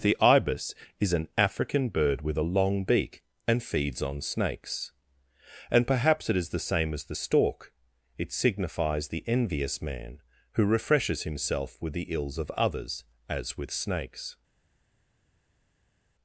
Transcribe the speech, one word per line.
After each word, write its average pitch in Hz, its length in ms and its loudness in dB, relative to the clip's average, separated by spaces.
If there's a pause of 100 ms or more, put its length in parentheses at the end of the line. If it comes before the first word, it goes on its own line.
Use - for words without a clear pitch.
The 104 180 4
ibis 110 540 4 (260)
is 92 140 2
an 80 140 0 (100)
African 127 520 2
bird 71 340 2
with 76 120 0
a 80 160 2
long 98 340 2
beak, 95 360 0 (260)
and 117 140 2
feeds 71 400 -2
on 71 180 -2
snakes; - 720 -4 (760)
and 120 160 4
perhaps 135 420 2
it 104 80 2
is 90 140 2
the - 160 -2
same 82 260 2
as 76 120 -4
the - 120 -8
stork: - 600 0 (440)
it 85 140 -6
signifies 85 760 0
the 82 180 -6
envious 90 540 -2
man, 64 400 -8 (320)
who 110 100 2
refreshes 107 600 0
himself 73 580 -4
with 80 100 -4
the 85 240 -4
ills 71 220 -4
of 78 140 -4
others, 73 520 -4 (240)
as 71 300 -6
with 71 140 -6
snakes. - 680 -6 (1900)